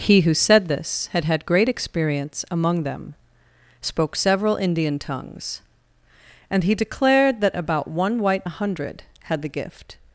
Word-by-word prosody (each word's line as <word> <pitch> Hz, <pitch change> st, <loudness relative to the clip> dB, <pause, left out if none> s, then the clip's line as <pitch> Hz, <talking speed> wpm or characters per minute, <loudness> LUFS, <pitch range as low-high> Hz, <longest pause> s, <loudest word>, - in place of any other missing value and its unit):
He 200 Hz, -2 st, +7 dB
who 165 Hz, -2 st, +3 dB
said 215 Hz, +4 st, +6 dB
this 150 Hz, +1 st, -3 dB
had 170 Hz, -3 st, -1 dB
had 160 Hz, -1 st, 0 dB
great 190 Hz, +8 st, +4 dB
experience 150 Hz, -, -3 dB
among 170 Hz, 0 st, 0 dB
them, 140 Hz, -3 st, -8 dB, 0.7 s
spoke 160 Hz, -2 st, -2 dB
several 200 Hz, +2 st, +2 dB
Indian 165 Hz, -7 st, -1 dB
tongues, 135 Hz, -2 st, -8 dB, 0.9 s
and 195 Hz, -1 st, +1 dB
he 200 Hz, +5 st, +3 dB
declared 265 Hz, +3 st, +3 dB
that 200 Hz, -2 st, +2 dB
about 160 Hz, -4 st, -2 dB
one 190 Hz, +8 st, -1 dB
white 190 Hz, -3 st, 0 dB
a 180 Hz, -, -7 dB
hundred 185 Hz, -5 st, -6 dB, 0.2 s
had 160 Hz, -3 st, -3 dB
the 155 Hz, -, -6 dB
gift. -, -, -10 dB
175 Hz, 155 wpm, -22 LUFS, 155-205 Hz, 0.9 s, He